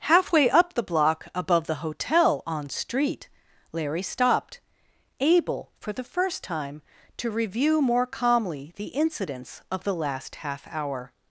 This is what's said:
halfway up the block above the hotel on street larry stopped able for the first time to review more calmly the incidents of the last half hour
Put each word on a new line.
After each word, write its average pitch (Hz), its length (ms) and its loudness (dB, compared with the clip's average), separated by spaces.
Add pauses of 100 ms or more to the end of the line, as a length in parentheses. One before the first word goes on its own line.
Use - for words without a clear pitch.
halfway 254 440 4
up - 240 4
the - 80 0
block 160 540 2
above 170 320 2
the 147 180 -4
hotel 190 640 2
on 151 220 -6
street - 600 -4 (420)
larry 160 300 -2
stopped - 580 -2 (600)
able 269 580 2
for - 160 -8
the 247 100 -6
first 359 400 -4
time 147 380 -6 (360)
to 240 120 -4
review 226 540 0
more 247 240 2
calmly 220 680 0
the 208 100 -6
incidents 180 840 -4
of - 140 -6
the 196 100 0
last 143 440 -4
half 143 300 -8
hour 143 440 -6 (200)